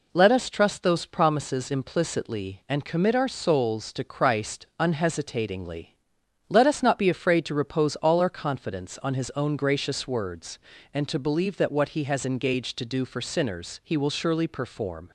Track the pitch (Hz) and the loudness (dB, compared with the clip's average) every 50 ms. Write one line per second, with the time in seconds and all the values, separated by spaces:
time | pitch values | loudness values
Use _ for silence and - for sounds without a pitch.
0 | _ _ _ 170 185 208 247 247 - - - - 208 202 - - - 185 175 160 | _ _ _ 6 8 8 8 4 0 -4 2 2 2 2 2 0 2 2 2 2
1 | - _ - - 170 156 151 143 - - 139 131 123 - 143 135 123 - - 175 | -2 _ 0 4 4 4 4 2 -2 -4 -4 -4 -4 -2 -4 -4 -4 -2 -2 -2
2 | 165 - - 127 - - 117 104 95 95 98 - _ - 139 147 - - - 165 | -2 0 -2 -6 -4 -4 -6 -6 -6 -6 -10 -12 _ -4 -4 -4 -4 -4 -2 0
3 | 180 220 233 254 262 247 - - - 185 160 139 123 113 110 110 - - - - | 2 2 2 2 0 -2 -4 -2 2 2 4 4 4 0 -2 -4 -6 -10 -8 -8
4 | 127 _ - - 156 131 117 107 107 - - - - _ _ - 156 170 165 143 | -8 _ -2 2 2 4 4 2 -2 -6 -10 -14 -16 _ _ 0 0 0 2 2
5 | 170 165 - - 143 - - 120 110 101 95 95 90 85 82 82 78 _ _ _ | 0 0 0 -2 -6 -4 -4 -4 -4 -2 -4 -8 -6 -8 -10 -10 -12 _ _ _
6 | _ _ _ _ _ _ _ _ _ _ 165 214 254 294 285 - 254 240 - - | _ _ _ _ _ _ _ _ _ _ 4 6 6 6 2 2 0 0 2 4
7 | 208 180 160 - - 185 170 165 - - 151 147 139 _ - 165 151 147 - - | 2 2 2 2 2 2 2 2 2 0 -2 -2 -2 _ 0 0 0 0 0 0
8 | - 160 165 175 180 180 - - - 151 131 123 - 113 95 92 92 - - - | 2 2 4 4 2 0 -2 -4 -4 -4 -4 -4 -6 -6 -6 -6 -8 -10 -12 -8
9 | - 139 135 131 127 - - 143 147 147 151 131 139 139 143 139 - - 135 - | -4 -4 -2 -2 -4 -4 -4 -2 -2 -2 0 0 2 0 0 0 0 -4 -6 -6
10 | - - 127 117 101 92 87 82 - - - - _ - - - - _ - 143 | -6 -4 -4 -4 -4 -4 -8 -12 -14 -16 -18 -18 _ -20 -20 -20 -20 _ -4 -4
11 | 147 - - 147 131 151 147 165 185 202 180 - 160 - 139 147 143 - - 156 | -4 -2 -4 -2 -2 0 0 0 -2 -2 0 2 0 2 4 2 0 0 0 -4
12 | 143 127 143 127 - 127 131 123 - 131 127 127 120 - - - 131 113 135 131 | -2 -2 -2 -2 0 -2 -2 0 0 0 0 0 -2 -6 -8 -8 -6 -4 -2 -2
13 | 127 - - 123 - - - 180 151 113 92 85 87 - - - _ - 170 147 | -4 -4 -6 -8 -8 -4 -2 -2 -2 -2 -4 -8 -10 -14 -16 -18 _ -4 -2 0
14 | 135 147 - - - 170 165 160 165 160 - - 127 - - - 113 92 85 80 | 0 -2 -2 -2 -2 -2 0 0 -2 -4 -4 -8 -8 -8 -6 -6 -6 -6 -6 -10
15 | 87 - | -14 -16